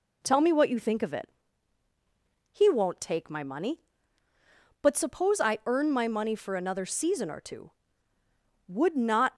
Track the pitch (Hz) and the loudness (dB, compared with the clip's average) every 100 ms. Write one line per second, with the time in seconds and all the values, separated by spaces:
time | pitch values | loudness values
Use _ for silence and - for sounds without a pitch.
0 | _ _ - 269 330 302 294 240 220 214 | _ _ 0 4 4 4 4 2 -2 -2
1 | 185 135 - _ _ _ _ _ _ _ | -4 -6 -8 _ _ _ _ _ _ _
2 | _ _ _ _ _ - 415 262 185 - | _ _ _ _ _ 4 4 6 0 -2
3 | - 165 - 151 139 139 202 330 _ _ | -4 -4 -4 -8 -8 -6 -6 -6 _ _
4 | _ _ _ _ _ _ _ _ 294 285 | _ _ _ _ _ _ _ _ 0 2
5 | 269 - 370 415 220 214 - 254 302 262 | -8 -2 0 2 0 -2 -2 0 0 0
6 | 233 214 220 214 - 190 180 190 185 - | 0 -2 -4 -6 -6 -6 -4 -6 -6 -4
7 | 320 381 175 143 - - - _ _ _ | -2 -2 -4 -8 -14 -16 -16 _ _ _
8 | _ _ _ _ _ _ - 185 349 302 | _ _ _ _ _ _ -12 0 0 2
9 | 226 220 262 | 0 2 2